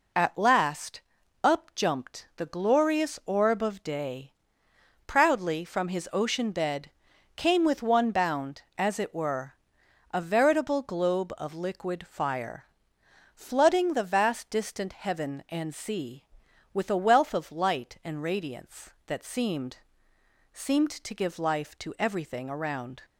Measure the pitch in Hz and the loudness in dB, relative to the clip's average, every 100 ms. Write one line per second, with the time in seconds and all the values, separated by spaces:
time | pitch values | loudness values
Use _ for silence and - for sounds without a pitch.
0 | _ 180 175 - 220 254 151 151 - - | _ 0 0 2 4 4 2 -4 -14 -16
1 | _ _ _ _ 269 330 _ - 190 135 | _ _ _ _ 2 2 _ -2 0 0
2 | - - - - 160 175 202 277 311 311 | -6 -20 -20 -10 -8 -2 2 4 4 0
3 | 311 - - 196 214 220 220 202 160 147 | -2 -6 -4 2 2 2 -2 -6 -8 -6
4 | 143 127 139 _ _ _ _ _ _ _ | -6 -8 -14 _ _ _ _ _ _ _
5 | - 277 330 247 175 156 170 196 180 185 | 0 4 4 4 0 -4 -2 -2 -2 -4
6 | - 190 226 - 226 180 156 143 - _ | -2 -2 0 -2 -2 0 -2 -2 -8 _
7 | _ _ _ - 330 359 320 285 233 233 | _ _ _ 0 2 4 4 2 4 4
8 | 233 190 180 147 139 143 _ - 196 208 | 4 2 2 0 -4 -12 _ -2 -2 -2
9 | 202 160 156 131 135 _ _ _ _ _ | -6 -4 -2 -2 -6 _ _ _ _ _
10 | _ 180 170 214 285 311 285 285 262 175 | _ -6 0 4 6 4 0 -2 -2 0
11 | 180 185 185 - 151 160 180 190 185 175 | 2 2 -2 -8 -10 -6 -8 -6 -6 -6
12 | 170 - 143 131 113 113 _ _ _ _ | -8 -4 -2 -2 -6 -12 _ _ _ _
13 | _ _ _ _ - 254 311 359 359 269 | _ _ _ _ -4 4 6 6 0 -2
14 | 190 196 214 233 - 214 208 - 190 - | 0 2 2 -2 -4 -4 -4 -8 -8 -6
15 | 202 170 143 139 - 170 160 151 - 214 | -6 -4 -4 -6 -8 -6 -6 -8 -6 -6
16 | 127 131 _ - _ _ _ 196 185 190 | -6 -12 _ -20 _ _ _ -6 0 2
17 | 202 247 - 185 160 151 185 156 120 - | 6 6 6 -2 -4 -2 0 0 -6 -14
18 | 165 151 160 196 160 123 - - - _ | -10 -6 -4 -4 -4 -12 -16 -20 -20 _
19 | - 139 - - 233 156 127 - _ _ | -8 -8 -6 -4 -2 -2 -6 -10 _ _
20 | _ _ _ _ _ - - 285 302 - | _ _ _ _ _ -12 0 2 2 -2
21 | - 220 185 165 160 156 151 - 160 - | -14 -4 -4 -2 -2 -2 -4 -10 -12 -4
22 | 214 196 147 123 131 143 156 139 123 131 | -2 -2 -6 -8 -8 -6 -6 -6 -8 -14
23 | - | -20